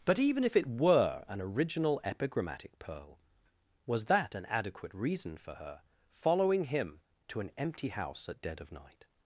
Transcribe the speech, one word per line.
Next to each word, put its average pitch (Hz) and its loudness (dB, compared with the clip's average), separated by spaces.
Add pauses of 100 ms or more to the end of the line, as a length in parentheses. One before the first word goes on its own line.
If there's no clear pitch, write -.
But 185 4
even 277 4
if 240 2
it 175 6
were 117 6
an 101 -6
original 151 0
epigrammatic 98 -4
pearl 73 -12 (680)
was 113 -2
that 151 2
an 95 -6
adequate 104 -4
reason 98 -4
for 73 -12
her 73 -12 (280)
following 190 2
him 120 -4 (260)
to - -6
an 101 -6
empty 143 -4
house 78 -6
at - -10
dead 80 -6
of - -14
night? - -18 (200)